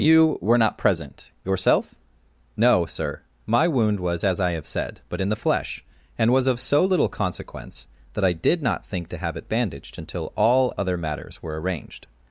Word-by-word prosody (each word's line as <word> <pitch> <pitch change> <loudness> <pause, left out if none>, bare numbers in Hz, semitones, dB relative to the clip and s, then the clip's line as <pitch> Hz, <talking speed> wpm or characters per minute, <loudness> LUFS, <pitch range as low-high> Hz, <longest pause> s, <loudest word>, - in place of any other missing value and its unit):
"You 160 0 +6
were 115 +6 +4
not 110 -2 +2
present, 80 -8 -1 0.2
yourself?" 95 0 +2 0.6
"No, 110 -7 +4
sir. 75 - -3 0.2
My 120 +9 +3
wound 110 - +2
was, 85 -2 -2
as 95 -2 +1
I 90 -2 +1
have 80 -3 -5
said, - - -2
but - - -4
in 95 - 0
the 105 - -3
flesh; - - -1 0.3
and 115 +2 +3
was 130 0 +3
of 125 -2 +2
so 145 +5 +3
little 185 -1 +3
consequence, 90 -3 -5 0.3
that 100 - 0
I 90 - +3
did 145 - +1
not 125 - -1
think 90 -4 -5
to 90 - -7
have 85 -1 -3
it - - -10
bandaged 110 - -3
until - - -6
all 125 +2 +4
other 95 -2 -1
matters 80 -3 -6
were 80 -1 -5
arranged. 90 -3 -5
100 Hz, 190 wpm, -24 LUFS, 85-120 Hz, 0.6 s, You